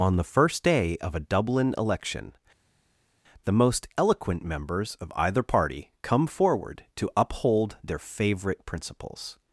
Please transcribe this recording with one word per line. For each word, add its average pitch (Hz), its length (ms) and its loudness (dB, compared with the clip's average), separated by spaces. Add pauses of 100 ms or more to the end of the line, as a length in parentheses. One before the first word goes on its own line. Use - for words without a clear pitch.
On 92 140 4
the 87 80 2
first - 400 2
day 104 360 2
of 80 140 -6
a 80 60 -4
Dublin 120 580 2
election, 101 560 -4 (1120)
the 95 60 0
most 120 440 4
eloquent 165 480 0
members 85 520 -6
of 85 200 -12
either 95 280 0
party 73 480 0 (100)
come 139 240 2
forward 151 600 -2 (100)
to - 200 -4
uphold 110 680 0
their - 160 -4
favorite 98 680 -2
principles. - 720 -12 (140)